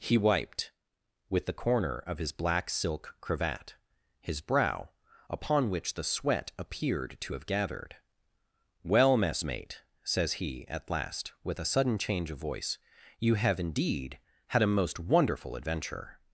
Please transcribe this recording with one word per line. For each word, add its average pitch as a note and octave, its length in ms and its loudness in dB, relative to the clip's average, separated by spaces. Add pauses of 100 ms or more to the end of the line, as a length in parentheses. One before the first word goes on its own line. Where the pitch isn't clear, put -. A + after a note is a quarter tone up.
He A#2+ 140 4
wiped, G2+ 540 2 (580)
with F#2 160 2
the - 160 -4
corner G2 380 2
of E2+ 180 -6
his D#2 140 -4
black E2+ 400 0
silk - 500 -4
cravat, D#2+ 540 -4 (440)
his D2+ 220 -6
brow, E2+ 480 0 (380)
upon C#3 440 0
which - 240 -4
the E2 80 -6
sweat - 520 -2
appeared F2+ 680 -4
to - 120 -8
have C#2 160 -8
gathered. - 480 -4 (880)
"Well, A#2+ 340 6
messmate," D2+ 680 -2 (200)
says E2+ 300 0
he, C2 340 -6
at - 240 -8
last, C#2+ 400 -4 (140)
with F2 160 -4
a E2 100 -4
sudden C3 260 2
change F2 320 -2
of D2 100 -8
voice, C2 380 -6 (440)
"you A#2 140 4
have, G2+ 220 2
indeed, E2+ 600 -2 (280)
had A#2 160 4
a G#2 140 4
most F#2 220 0
wonderful F2+ 560 2
adventure." B1+ 640 -6 (140)